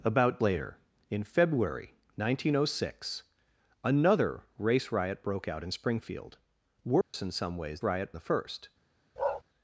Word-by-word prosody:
About 125 +2 +4
later, 90 -11 +1 0.3
in 105 0 -2
February, 140 +1 +2 0.2
nineteen 130 +7 +1
oh 145 - +4
six, 150 -1 -3 0.6
another 150 - +5 0.2
race 115 +6 +2
riot 100 -3 -1
broke 100 -2 -3
out 80 +1 -5
in 90 - -7
Springfield 115 +3 -4 0.5
worse - - +2
in 95 - -4
some 90 -2 -3
ways 75 -2 -7
riot - - -1
the - - -12
first. - - -3
110 Hz, 130 wpm, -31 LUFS, 95-130 Hz, 0.6 s, another